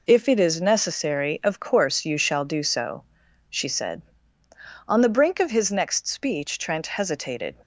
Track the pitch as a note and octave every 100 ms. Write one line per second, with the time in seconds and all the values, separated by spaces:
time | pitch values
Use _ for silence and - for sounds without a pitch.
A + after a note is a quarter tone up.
0 | - A#3 C#4 A#3 F3 D#3+ F#3+ G#3+ F3+ -
1 | D3+ C#3+ C#3+ D#3 G3+ G3 - A#3 C#3 -
2 | D#3+ D3+ - D3 C#3+ D#3 C#3+ C3 A2 -
3 | - _ _ _ _ - C3+ - G2+ E2+
4 | - _ _ _ _ - - - - A3
5 | A#3+ A3 D#4 - E4+ A3+ G3 G3 E3 -
6 | - - C4+ E3 - - - D#3+ - -
7 | F#3+ F3 - A#2+ D2+ C#2